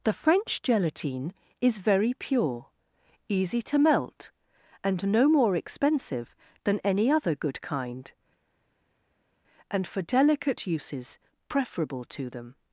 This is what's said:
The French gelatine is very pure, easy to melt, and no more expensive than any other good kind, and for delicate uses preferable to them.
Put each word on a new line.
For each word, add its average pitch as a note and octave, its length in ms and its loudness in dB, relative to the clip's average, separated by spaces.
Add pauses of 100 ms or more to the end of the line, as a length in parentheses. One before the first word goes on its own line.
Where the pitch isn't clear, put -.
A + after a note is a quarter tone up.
The G#3+ 100 0
French - 500 2
gelatine D#3+ 680 -2 (280)
is A#3+ 180 2
very G#3 380 2
pure, C#3 540 -2 (600)
easy F#3+ 320 0
to - 160 -2
melt, C#4+ 540 2 (500)
and G3 300 0
no A#3 160 4
more B3 300 4
expensive B3+ 800 -2 (260)
than G#3 220 0
any G3+ 260 2
other A#3+ 240 0
good - 260 -4
kind, C3 480 -6 (1600)
and F#3+ 160 -2
for F#3+ 160 -4
delicate C#4+ 640 0
uses C#3+ 500 -6 (300)
preferable D3 600 -4
to C3 200 -8
them. A#2+ 300 -12 (140)